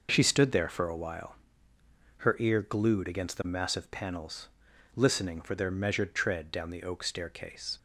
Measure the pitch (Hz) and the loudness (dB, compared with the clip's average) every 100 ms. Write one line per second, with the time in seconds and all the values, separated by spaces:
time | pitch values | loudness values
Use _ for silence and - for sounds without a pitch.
0 | - - - - 139 101 82 - 87 82 | 2 4 4 6 6 4 0 -2 -2 -2
1 | 82 85 - - _ _ _ _ _ _ | -6 -8 -12 -16 _ _ _ _ _ _
2 | - _ 120 - 113 110 95 104 113 104 | -20 _ 2 4 2 2 2 2 4 4
3 | 90 92 87 - 90 90 90 92 - - | 0 -4 -4 -4 -4 -2 -2 -4 -6 -8
4 | 95 87 80 - - _ - - - - | -6 -6 -10 -14 -16 _ -20 -20 -14 2
5 | 127 - 95 82 - 98 95 95 101 104 | 2 4 -4 -6 -6 -2 -2 0 0 0
6 | 98 - 110 87 80 87 82 85 90 90 | -2 0 -2 -2 -6 -8 -6 -8 -8 -6
7 | - - 82 - 87 - - - | -6 -6 -10 -10 -14 -12 -10 -8